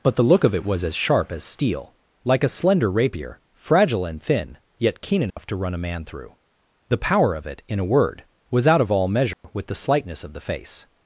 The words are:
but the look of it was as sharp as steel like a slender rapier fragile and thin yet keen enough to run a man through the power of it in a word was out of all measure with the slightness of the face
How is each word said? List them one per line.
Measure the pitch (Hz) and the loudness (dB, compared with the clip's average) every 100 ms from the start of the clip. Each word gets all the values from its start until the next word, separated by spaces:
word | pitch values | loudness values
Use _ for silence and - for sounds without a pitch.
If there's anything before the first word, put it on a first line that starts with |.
but | 135 | 0
the | 117 | 2
look | 120 180 | 4 4
of | 120 | 4
it | 95 | 0
was | 98 92 | -2 -2
as | 85 | -2
sharp | - - 131 80 | -4 0 0 0
as | 82 | -2
steel | - - 135 73 - _ _ _ | 0 0 -2 -2 -8 _ _ _
like | 120 131 | 0 2
a | 139 | 2
slender | - 175 190 107 | 2 2 2 2
rapier | 98 131 82 64 - _ | 2 0 -2 -12 -14 _
fragile | _ - 165 202 107 | _ 2 4 4 0
and | 87 80 | -4 -6
thin | - 131 73 64 _ _ | -2 -2 -2 -16 _ _
yet | 113 - | -2 -2
keen | - 196 | -2 -2
enough | 110 - | -2 -6
to | - | -8
run | 95 92 | -6 -4
a | 87 | -4
man | 87 85 | -6 -6
through | 80 76 58 _ _ _ _ _ _ | -10 -12 -14 _ _ _ _ _ _
the | 123 | -4
power | - 202 127 | 0 2 2
of | 78 | 0
it | 76 71 - | -8 -14 -6
in | 101 | -4
a | |
word | 92 139 87 - _ _ _ | 2 2 2 -4 _ _ _
was | 123 135 | 2 4
out | 160 | 4
of | 107 | 2
all | 101 92 | 0 0
measure | 107 127 - - | 0 -2 -4 -10
with | 101 - | -12 -4
the | |
slightness | 101 - 143 92 80 | -2 0 0 -2 -8
of | 76 | -8
the | 73 | -12
face | - 78 - - - _ | -8 -6 -6 -8 -8 _